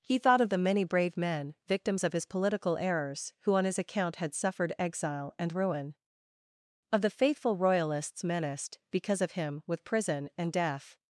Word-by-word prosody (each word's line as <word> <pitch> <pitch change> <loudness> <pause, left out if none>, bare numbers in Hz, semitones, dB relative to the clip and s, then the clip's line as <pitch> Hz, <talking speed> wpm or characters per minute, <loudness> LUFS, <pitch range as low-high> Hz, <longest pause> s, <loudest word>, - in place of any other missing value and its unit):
He 260 -1 +2
thought 250 0 +7
of 235 - +4
the 190 - +2
many 190 +2 +3
brave 175 -1 +1
men, 155 -4 -2
victims 195 0 0
of 175 - +1
his 170 -1 -1
political 190 -3 0
errors, 155 -6 -2
who 205 -2 +3
on 190 0 +4
his 190 +1 0
account 180 -2 -2
had 160 -4 -4
suffered 185 0 -1
exile 160 -5 -3
and 170 -1 -3
ruin; 155 -6 -2 1.0
of 220 -2 +4
the 215 - +4
faithful 260 -1 +2
royalists 170 -5 +1
menaced, 160 -5 -3
because 195 +1 0
of 180 - +1
him, 150 -4 -4
with 170 -1 -4
prison 165 -11 -1
and 170 -1 -2
death. 160 -6 -2
180 Hz, 180 wpm, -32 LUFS, 160-195 Hz, 1.0 s, thought